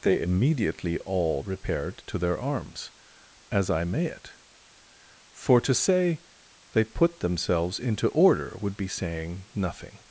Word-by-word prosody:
They - - +4
immediately 95 - +1
all 85 -7 -1
repaired 95 +3 -5
to - - -3
their 90 0 0
arms, 140 +1 -5 0.6
as 100 -2 +1
I 80 - +1
may 85 +1 -1
it; - - -12 1.0
for 125 -1 +4
to 130 - +2
say 180 -2 +3 0.5
they 110 - +4
put 170 +10 +1
themselves 90 +1 0
into 120 -4 0
order - - +4
would 100 -1 -3
be 100 -2 -4
saying 85 0 -5
nothing. 95 -4 -5
95 Hz, 135 wpm, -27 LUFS, 90-125 Hz, 1.0 s, They